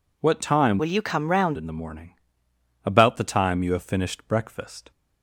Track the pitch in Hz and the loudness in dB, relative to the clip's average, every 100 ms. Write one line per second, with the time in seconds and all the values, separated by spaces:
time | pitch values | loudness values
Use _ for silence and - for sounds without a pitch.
0 | _ _ 151 156 - 151 131 98 160 196 | _ _ -2 -2 0 2 4 2 0 -2
1 | - 160 151 190 180 147 160 80 80 80 | -2 -4 0 0 0 -2 -8 -8 -10 -12
2 | 82 _ _ _ _ _ _ _ - 98 | -18 _ _ _ _ _ _ _ 0 6
3 | 117 - 104 104 95 90 90 90 - 98 | 6 4 -2 0 0 0 0 -2 -2 -4
4 | 92 - _ 110 - - - - - _ | -4 -8 _ -4 -4 -14 -14 -18 -20 _
5 | _ _ | _ _